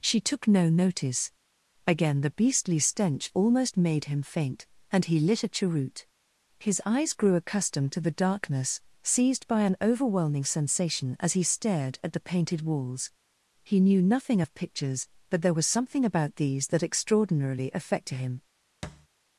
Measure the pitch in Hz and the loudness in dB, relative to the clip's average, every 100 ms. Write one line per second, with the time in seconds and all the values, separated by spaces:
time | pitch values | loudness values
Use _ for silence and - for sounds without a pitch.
0 | - 226 - 285 - 196 170 165 185 - | 0 0 0 0 4 4 6 4 2 0
1 | 135 127 - _ _ _ _ _ - 160 | -4 -4 -6 _ _ _ _ _ -2 2
2 | 160 143 147 - 240 - - 160 - - | 2 2 -2 0 0 0 0 0 0 0
3 | 190 135 - 185 214 254 254 - 170 151 | -2 -2 -4 0 2 2 2 2 2 0
4 | 143 143 139 175 139 - - - _ 196 | -2 -6 -4 -4 -4 -6 -16 -20 _ 0
5 | 165 160 160 226 220 - 190 165 131 - | 2 2 2 0 -2 -2 -2 -2 -4 -8
6 | - _ _ _ _ _ 214 185 202 247 | -20 _ _ _ _ _ -4 -2 0 0
7 | 311 - 202 175 - 208 - 147 139 180 | -2 2 2 2 0 -4 -2 -2 -2 -2
8 | 165 147 185 202 - 135 131 - - _ | -4 0 0 0 -2 -2 -2 -6 -12 _
9 | - - 254 254 - 220 202 190 208 233 | -2 2 2 0 -2 0 2 2 0 2
10 | 269 190 156 143 139 160 143 - 175 - | 0 0 0 0 -2 -2 -2 0 -2 -2
11 | 131 - 175 190 170 - 226 170 131 - | -4 -2 -2 0 0 -2 -2 -2 -2 -6
12 | - 165 - 180 160 170 156 151 127 127 | -6 -8 -4 -2 0 -2 -2 -2 -4 -6
13 | - _ _ _ _ _ - 196 190 196 | -10 _ _ _ _ _ 0 4 6 6
14 | 180 254 - 214 160 - - - 139 131 | 4 2 0 0 0 -4 -10 -4 -4 -4
15 | - - _ 180 180 160 151 226 254 285 | -8 -18 _ 0 2 2 0 0 -2 0
16 | 240 175 147 - 143 135 - 165 170 - | 0 0 -2 0 -2 0 -2 -2 0 -4
17 | - 214 214 156 135 131 131 - - 208 | 2 2 2 0 0 -2 -4 -6 -4 -4
18 | - 131 127 127 _ _ _ _ - - | -4 -6 -6 -8 _ _ _ _ -16 -16
19 | _ _ _ | _ _ _